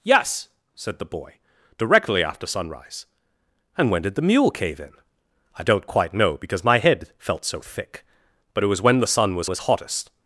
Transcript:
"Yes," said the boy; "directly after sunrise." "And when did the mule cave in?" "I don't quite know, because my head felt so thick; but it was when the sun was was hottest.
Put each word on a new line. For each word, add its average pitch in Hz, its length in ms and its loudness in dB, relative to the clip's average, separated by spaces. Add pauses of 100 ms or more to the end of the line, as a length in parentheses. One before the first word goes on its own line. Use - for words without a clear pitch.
"Yes," - 440 2 (260)
said - 240 -10
the - 80 -8
boy; 76 320 -12 (400)
"directly 113 460 2
after 78 240 -6
sunrise." - 580 -8 (720)
"And 131 140 2
when - 100 2
did 101 140 -4
the 143 80 0
mule 220 260 4
cave 80 300 -6
in?" 71 140 -16 (640)
"I 87 60 -10
don't 101 220 2
quite 90 300 -2
know, 92 220 2
because 87 260 -6
my 120 160 4
head 151 400 0
felt - 260 -4
so - 160 -6
thick; - 420 -14 (520)
but 101 80 0
it 101 80 2
was 92 100 0
when 123 180 6
the 113 80 2
sun 101 280 2
was 87 140 -4
was 92 140 -4
hottest. - 520 -2 (140)